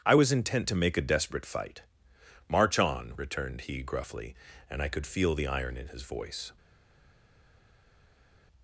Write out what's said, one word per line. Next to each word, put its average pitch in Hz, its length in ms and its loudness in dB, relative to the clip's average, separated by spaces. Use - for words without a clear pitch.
I 123 100 8
was 143 180 8
intent 123 380 0
to 110 80 0
make 87 220 2
a - 40 2
desperate 71 460 -2
fight. - 340 -8
"March 101 300 4
on," 62 360 0
returned 69 460 -6
he 67 200 -8
gruffly, 62 540 -8
and 73 140 -4
I 71 60 -2
could - 180 -4
feel 87 280 0
the 73 120 -2
iron 65 300 -4
in 62 100 -10
his 64 160 -14
voice. - 480 -10